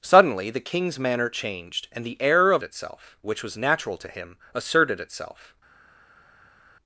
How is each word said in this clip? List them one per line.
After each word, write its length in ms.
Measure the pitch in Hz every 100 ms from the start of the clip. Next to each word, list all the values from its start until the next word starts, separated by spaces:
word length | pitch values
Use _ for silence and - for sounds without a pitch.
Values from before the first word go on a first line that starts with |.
Suddenly 460 | - 185 180 98 101
the 100 | 120
king's 380 | - 175 180 127
manner 320 | 131 123 120
changed, 580 | - 113 92 85 - -
and 120 | 117
the 140 | 117 -
air 320 | 135 170 185
of 120 | 175
itself 540 | - - - - - _
which 200 | 101 110
was 140 | 110 104
natural 400 | 131 156 - 92
to 120 | -
him 280 | - 87 87 -
asserted 480 | 123 - 165 147 92
itself. 540 | 87 - - - - _ _ - - _ _ - _ _ - _ _ _